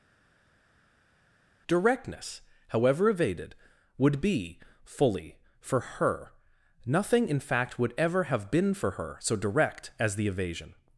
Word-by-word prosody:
Directness, 230 +10 0 0.3
however 135 - +4
evaded, 160 - -2 0.4
would 140 +1 +3
be, 90 - -1 0.2
fully, - - -1 0.2
for - - 0
HER; - - -2 0.5
nothing 205 - +3
in 140 - 0
fact 125 -3 -1
would 120 -1 +1
ever 170 +4 +2
have 110 - -3
been 195 +4 +3
for 195 - -2
her 80 -5 -9
so - - 0
direct - - 0
as 110 -4 0
the 105 -1 -1
evasion. 90 -4 -5
135 Hz, 120 wpm, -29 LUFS, -, 0.5 s, however